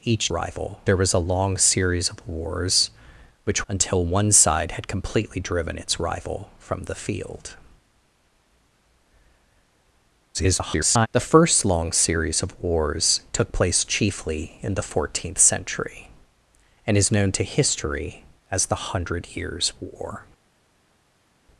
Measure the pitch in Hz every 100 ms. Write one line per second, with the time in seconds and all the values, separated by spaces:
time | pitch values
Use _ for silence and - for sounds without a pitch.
0 | 127 110 - 85 87 - 80 - - 92
1 | 92 95 87 90 98 92 - - 92 87
2 | 82 - - 80 82 85 90 - - -
3 | - - - _ - 101 - 98 - 92
4 | 85 95 104 101 - 78 80 - - 95
5 | - 117 107 92 92 87 80 80 - -
6 | 85 82 - - 98 - - 90 90 -
7 | - 101 - - - - - - _ _
8 | _ _ _ _ _ _ _ _ _ _
9 | _ _ _ _ _ _ _ _ _ _
10 | _ _ _ - 92 90 - 82 - 117
11 | 113 123 - 160 165 - 101 85 82 -
12 | - 82 80 80 92 - 87 85 76 80
13 | - - - - 113 - 92 - - -
14 | 104 - - 78 80 - 113 92 - -
15 | 73 - 87 - - 95 95 - - -
16 | - - - _ _ _ _ _ - 101
17 | 101 104 98 - 101 - 139 - 78 71
18 | 80 - - _ _ 95 - 98 - 92
19 | 85 87 - - 85 80 - - - -
20 | 85 - - _ _ _ _ _ _ _
21 | _ _ _ _ _